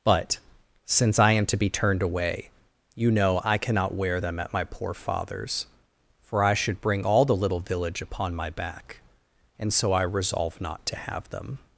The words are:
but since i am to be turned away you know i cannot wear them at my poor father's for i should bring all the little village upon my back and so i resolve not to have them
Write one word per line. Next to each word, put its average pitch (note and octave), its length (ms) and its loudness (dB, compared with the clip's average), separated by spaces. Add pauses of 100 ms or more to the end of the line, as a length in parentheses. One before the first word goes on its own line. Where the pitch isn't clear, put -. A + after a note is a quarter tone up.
but F#2 360 4 (460)
since - 340 2
i G#2+ 140 8
am G#2+ 140 2
to A#2 100 0
be G#2 120 0
turned G2 320 0
away F2 480 -2 (460)
you A#2 160 2
know G2 320 4
i G#2+ 140 2
cannot G2+ 360 0
wear F#2 260 -2
them E2+ 220 -4
at F2 140 -6
my F2+ 100 -2
poor F#2 300 -8
father's - 760 -6 (580)
for G#2 180 0
i G2+ 100 6
should G#2 280 -2
bring G2+ 240 0
all A2 200 6
the B2+ 100 4
little F#2 240 0
village F2 420 -4
upon F2 340 -6
my E2 140 -6
back E2 520 -10 (580)
and A2 140 -2
so G2+ 200 2
i F#2 100 4
resolve F2+ 580 -2
not E2 260 -8
to - 80 -6
have - 340 -8
them - 300 -10 (180)